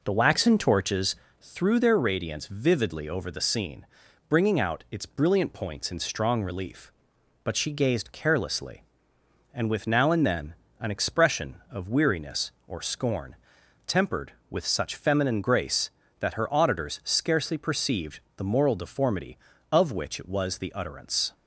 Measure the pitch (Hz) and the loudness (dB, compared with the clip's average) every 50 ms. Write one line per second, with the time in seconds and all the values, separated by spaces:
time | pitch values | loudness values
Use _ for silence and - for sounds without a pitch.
0 | _ - 98 104 117 139 160 - - 240 226 208 - 139 107 98 95 - 101 95 | _ 0 2 4 6 6 4 6 4 4 4 6 6 4 4 4 4 0 -2 0
1 | 95 - - - _ _ _ _ - - - - 175 196 226 240 240 233 226 196 | -2 -2 -4 -8 _ _ _ _ -20 -20 -6 -2 0 2 2 4 4 4 4 4
2 | 127 104 95 92 87 80 76 76 - - 98 104 120 160 180 143 113 87 82 78 | 2 2 0 0 -2 -6 -8 -8 -10 -10 -10 0 2 2 4 4 2 -2 -2 -6
3 | 76 76 82 92 87 90 80 80 - - - 120 101 78 65 53 - _ _ _ | -6 -4 -6 -4 -6 -6 -6 -4 -4 -2 -2 -2 -2 -4 -8 -14 -18 _ _ _
4 | _ - _ _ _ _ 147 165 185 214 202 143 101 87 80 - - _ - 101 | _ -20 _ _ _ _ 2 4 4 4 4 2 2 0 0 -4 -8 _ -10 -10
5 | - - _ - 143 175 196 196 160 - - - 101 85 76 69 - - 90 85 | -10 -10 _ 0 2 4 4 2 2 -2 -4 -8 -8 -8 -6 -8 -8 -8 -6 -6
6 | - - - - 107 117 123 113 101 90 90 92 95 67 - - - - _ _ | -8 -6 -2 0 0 2 2 0 -2 -4 -4 -6 -6 -8 -10 -18 -20 -20 _ _
7 | _ _ _ _ _ _ _ _ _ 117 110 - - 156 147 143 143 131 123 110 | _ _ _ _ _ _ _ _ _ -4 -4 -2 -4 -4 0 2 2 2 2 0
8 | - - - - - 156 160 127 90 71 - - 69 64 57 - _ _ _ _ | -4 -8 -14 -2 2 2 2 2 2 -2 -4 -6 -8 -10 -14 -16 _ _ _ _
9 | _ _ _ _ _ _ _ _ _ _ - 127 117 110 110 101 - 113 113 117 | _ _ _ _ _ _ _ _ _ _ -6 -4 -2 0 0 -2 0 2 2 4
10 | 135 156 170 170 147 104 87 82 73 78 82 _ _ _ _ _ 117 107 101 - | 4 4 4 4 2 2 2 -2 -6 -10 -14 _ _ _ _ _ -6 -6 -4 -4
11 | - - - 165 165 156 - - 80 69 78 - - _ - 101 90 98 117 139 | -4 -2 4 4 4 4 4 -4 -8 -10 -10 -16 -20 _ -10 -10 -6 -2 0 2
12 | 160 135 98 82 76 69 60 - - - _ _ _ _ 92 80 - - - - | 2 2 2 0 -4 -8 -6 -6 -8 -8 _ _ _ _ -12 -8 -8 -8 -6 -4
13 | - 120 107 85 69 64 65 - _ _ _ _ _ _ _ _ _ - - 180 | -2 -2 -2 -4 -6 -10 -18 -20 _ _ _ _ _ _ _ _ _ -2 0 0
14 | 196 196 - 76 69 - - _ _ _ - 90 - - - - 92 - - - | 0 2 -2 -4 -4 -8 -16 _ _ _ -8 -6 -4 -2 -2 -2 -2 -4 -6 -2
15 | - 156 143 147 143 135 113 104 92 123 123 107 71 67 - - - - _ _ | 2 2 4 4 2 2 0 0 2 2 2 2 2 0 -2 -4 -4 -4 _ _
16 | _ _ _ _ - 95 - 110 110 - 139 147 165 147 104 82 76 73 - - | _ _ _ _ -4 -4 -2 -2 -4 0 2 2 2 2 2 -2 -4 -8 -10 -10
17 | _ - - - - - 160 156 - - 165 147 - - 143 - - - 127 95 | _ -2 -2 -2 0 0 0 0 0 -2 -6 -4 -2 -4 -4 -2 -2 -2 -2 -2
18 | 80 76 - - _ _ _ - 98 98 110 127 147 143 113 87 90 - - - | -2 -6 -10 -14 _ _ _ -6 -2 0 2 2 4 2 2 0 -6 -8 -4 -2
19 | 135 127 104 90 - - 131 _ _ - _ _ _ _ - 165 185 147 110 87 | 0 0 0 -2 -6 -10 -16 _ _ -20 _ _ _ _ 4 4 4 4 0 -4
20 | 73 - - - - - 95 98 95 92 90 - 95 87 - 98 90 80 69 67 | -4 -4 -8 -12 -8 -4 -4 -2 -2 -2 -4 -6 -8 -8 -6 -6 -8 -8 -10 -14
21 | - - - - - - _ _ _ | -10 -6 -4 -4 -4 -4 _ _ _